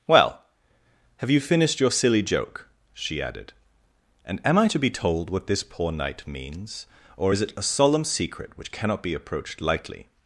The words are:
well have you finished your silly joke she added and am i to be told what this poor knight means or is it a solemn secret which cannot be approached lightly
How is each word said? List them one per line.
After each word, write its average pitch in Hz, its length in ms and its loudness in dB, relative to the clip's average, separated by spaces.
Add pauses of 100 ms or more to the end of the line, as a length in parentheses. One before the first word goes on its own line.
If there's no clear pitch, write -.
well 120 340 6 (760)
have 117 120 -4
you 143 100 6
finished 160 400 2
your 127 120 4
silly 113 320 4
joke - 440 -4 (240)
she - 300 -6
added 53 320 -10 (720)
and 98 180 -6
am 156 140 4
i 220 100 4
to 185 120 0
be 131 100 2
told 85 400 -2
what 90 180 -4
this 98 140 0
poor 85 300 -4
knight 73 340 -6
means 73 640 -12 (300)
or 95 160 2
is 101 100 2
it 104 160 -4
a 98 60 -8
solemn 147 420 2
secret - 540 -6
which 98 120 -14
cannot 104 300 -4
be 82 140 -4
approached - 440 -8
lightly - 460 -4 (220)